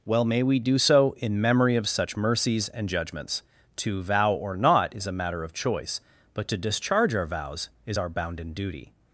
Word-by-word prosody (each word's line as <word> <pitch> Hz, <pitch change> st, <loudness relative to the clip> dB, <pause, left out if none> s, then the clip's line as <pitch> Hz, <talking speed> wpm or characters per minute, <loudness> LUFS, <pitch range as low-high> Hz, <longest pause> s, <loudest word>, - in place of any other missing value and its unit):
Well 115 Hz, +2 st, +2 dB
may 115 Hz, +2 st, +2 dB
we 130 Hz, +1 st, +3 dB
do 130 Hz, +2 st, +2 dB
so 135 Hz, 0 st, +6 dB
in 105 Hz, -4 st, -2 dB
memory 120 Hz, +2 st, +4 dB
of 115 Hz, -3 st, 0 dB
such -, -, -1 dB
mercies 110 Hz, 0 st, +1 dB
and 105 Hz, -4 st, -6 dB
judgments. 90 Hz, -, -4 dB, 0.3 s
To 100 Hz, -4 st, -3 dB
vow 100 Hz, +2 st, +3 dB
or 95 Hz, -1 st, -6 dB
not 150 Hz, -, +4 dB
is 100 Hz, -2 st, -6 dB
a -, -, -4 dB
matter 90 Hz, -2 st, -4 dB
of 80 Hz, 0 st, -10 dB
choice, -, -, -3 dB, 0.3 s
but 105 Hz, -, -6 dB
to 110 Hz, -, -2 dB
discharge 105 Hz, +2 st, +1 dB
our -, -, 0 dB
vows -, -, -6 dB, 0.2 s
is -, -, -3 dB
our 90 Hz, -, -2 dB
bounden 85 Hz, -1 st, -7 dB
duty. 95 Hz, -7 st, -8 dB
105 Hz, 195 wpm, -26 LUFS, 95-120 Hz, 0.3 s, so